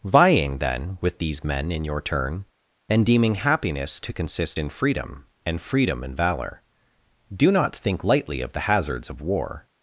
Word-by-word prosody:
Vying 100 - +6
then 70 +10 -3
with 90 0 -2
these 75 -3 -3
men 75 +2 -3
in 80 -2 -4
your 75 -1 -4
turn, 75 +7 -3 0.4
and 110 +1 +4
deeming 115 -2 +4
happiness 95 - 0
to - - -7
consist - - 0
in 75 -2 -3
freedom, 70 -1 -3 0.2
and 85 0 -3
freedom 125 - 0
in 65 0 -9
valor, 90 +4 -2 0.7
do 140 - +6
not 190 -2 +2
think 100 -5 -3
lightly 70 -3 +1
of 65 - -7
the - - -4
hazards - - 0
of - - -12
war. - - -4
85 Hz, 170 wpm, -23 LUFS, 70-105 Hz, 0.7 s, Vying